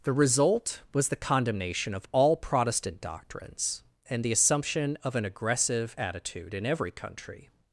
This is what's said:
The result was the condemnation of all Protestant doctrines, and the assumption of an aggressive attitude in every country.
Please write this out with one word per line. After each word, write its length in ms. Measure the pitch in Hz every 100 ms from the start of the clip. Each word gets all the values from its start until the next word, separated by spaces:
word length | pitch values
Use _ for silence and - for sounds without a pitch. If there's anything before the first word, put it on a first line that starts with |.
The 100 | -
result 680 | 135 143 127 151 233 - - -
was 140 | 139 139
the 180 | 143 -
condemnation 640 | 135 117 104 90 87 -
of 140 | 95 -
all 240 | 131 143
Protestant 640 | 160 - 135 117 - 98 87
doctrines, 840 | 87 80 - - - - - - _ _ -
and 140 | 120
the 80 | 117
assumption 680 | 110 - 147 143 160 143 147
of 120 | 135
an 100 | 123
aggressive 720 | 101 - 110 123 - 117 113 -
attitude 560 | 101 87 - 90 85
in 120 | 98
every 260 | 113 160 92
country. 580 | - 98 92 - 110 - _ _